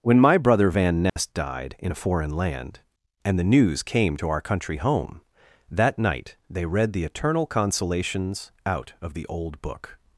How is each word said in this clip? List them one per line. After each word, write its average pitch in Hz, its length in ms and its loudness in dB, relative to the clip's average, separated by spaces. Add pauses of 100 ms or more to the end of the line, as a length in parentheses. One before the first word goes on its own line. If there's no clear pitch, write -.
When 120 160 8
my 151 200 8
brother 110 320 4
Van 87 320 2
Nest - 320 -2
died 65 440 -8
in 90 140 -6
a 85 60 -4
foreign 78 400 -2
land, 73 460 -6 (440)
and 95 140 0
the 90 140 2
news 104 280 4
came 92 380 -2
to 85 120 -6
our 76 120 -2
country 85 380 -4
home, 95 420 -4 (500)
that 110 300 0
night 85 340 -4 (160)
they 87 160 -6
read 104 280 0
the 90 100 -2
eternal 156 420 -2
consolations 95 1040 -4 (160)
out 87 340 -6
of 80 140 -10
the 80 140 -8
old 82 340 -10
book. - 380 -12 (180)